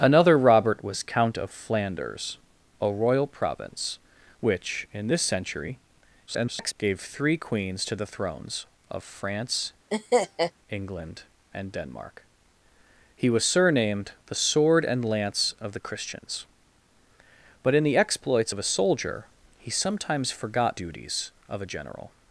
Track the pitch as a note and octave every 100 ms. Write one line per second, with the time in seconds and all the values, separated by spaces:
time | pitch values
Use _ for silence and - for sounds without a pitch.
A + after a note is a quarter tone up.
0 | C3 D3+ F3 D3+ B2+ A2 A2 G#2 G2+ F#2
1 | - - A2+ - F#2+ - - A2 G2+ D#2+
2 | A#1+ G#1 - - _ _ _ _ G#2+ G2+
3 | A#2 C3+ C#3 - F2+ C2+ G1+ - - -
4 | _ _ - _ A#2 F#2 - - - G#2
5 | G#2+ E3+ - F#2+ F#2 - D2+ C3 _ _
6 | _ _ - - A#2+ - - - G#2 F#2+
7 | - - D3 D#3+ - A2 F#2+ F#2 - G2+
8 | G#2 - F#2+ D2 - - - _ _ -
9 | - - G2 G2+ B2 - - _ _ G#3+
10 | - A#3+ F#3 - E3+ _ _ G#2 F#2+ F2+
11 | E2 - - _ _ - G2 F#2+ D2+ A#1+
12 | - - _ _ _ _ _ _ _ _
13 | _ _ B2+ A2+ - F3+ F#3 C#3 G#2+ G2+
14 | G2+ - - - - D3+ D3+ E3 - B2+
15 | A2+ G#2+ G2+ - - - A2 G2 - G#2
16 | - - - - - _ _ _ _ _
17 | _ _ _ _ - _ C3 D3 D3+ C#3
18 | G#3 - - A#2+ A2+ G2+ - - F#3+ D3
19 | E2+ - - _ _ _ - - F#3+ G#3
20 | - D3 B2 - A2+ A#2+ A#2+ - F2 -
21 | - - - _ - G2+ G2 E2 C2+ -
22 | - _ _